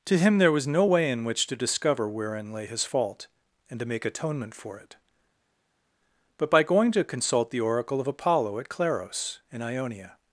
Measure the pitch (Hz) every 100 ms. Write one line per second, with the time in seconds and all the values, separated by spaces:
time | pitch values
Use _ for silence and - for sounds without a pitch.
0 | - 185 190 202 175 151 135 156 196 175
1 | 156 120 117 113 - 120 127 - 156 127
2 | 107 107 107 107 104 110 107 113 - 135
3 | 104 92 - _ _ _ _ 120 120 113
4 | 110 - 160 151 110 - 110 101 - -
5 | _ _ _ _ _ _ _ _ _ _
6 | _ _ _ - 151 160 156 185 233 220
7 | - 123 - 123 117 123 110 117 120 135
8 | 135 135 180 165 107 104 135 - 170 120
9 | 92 - - - _ 120 117 127 127 101
10 | 92 - _